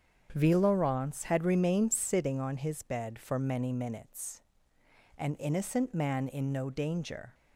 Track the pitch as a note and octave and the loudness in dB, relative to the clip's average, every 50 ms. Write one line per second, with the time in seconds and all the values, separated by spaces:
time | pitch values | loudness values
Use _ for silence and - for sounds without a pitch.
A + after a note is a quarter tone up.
0 | _ _ _ _ _ - - D3 D3 D#3+ E3+ F3+ G3 G3+ G3+ F#3+ E3+ C3+ C3 B2+ | _ _ _ _ _ -8 0 2 4 6 6 6 6 4 4 4 2 2 2 0
1 | C3 C#3+ - - - - E3+ E3 E3 F3+ F3+ F3+ F3+ F3 F3+ G3+ A3 A3+ - - | -2 -4 -6 -8 -2 0 0 2 4 4 4 4 4 4 4 4 2 2 2 0
2 | - - - F#3 D3+ C#3 C3+ C3+ C3 C3+ C#3 C3 C3+ D#3 D#3 - - _ B2+ A#2+ | 0 2 0 2 2 2 -2 0 -2 -2 -4 -2 -4 -4 -4 -6 -6 _ -4 -4
3 | A2+ A2+ A2+ - - - C3+ C3 C3+ C3+ B2+ B2 B2+ B2+ B2+ B2 B2 A#2+ A2+ G#2 | -4 -6 -8 -12 -6 -2 -2 0 0 0 0 0 0 -2 -2 -2 -2 -4 -6 -8
4 | - _ _ - - - - - _ _ _ _ _ _ _ _ _ _ _ - | -12 _ _ -10 -10 -10 -12 -14 _ _ _ _ _ _ _ _ _ _ _ -20
5 | _ _ - - D#3 C#3+ D3 - - D3 D3+ F#3 G3 - - B3 B3+ B3+ - E3 | _ _ -12 -6 -4 -4 -4 -4 -4 -2 -2 -2 -2 -2 0 0 0 0 0 -2
6 | D3 C#3+ C3+ C3 C3+ C3 - C#3+ C3+ C#3 C#3 C3+ C3 C#3 C3+ - D3 D3+ E3 F3 | 0 0 0 0 -2 -2 -2 -2 -2 -2 -2 -2 -4 -4 -4 -4 -2 -2 -2 -4
7 | D3+ - - - - A#2+ _ _ _ _ _ | -4 -6 -8 -12 -12 -16 _ _ _ _ _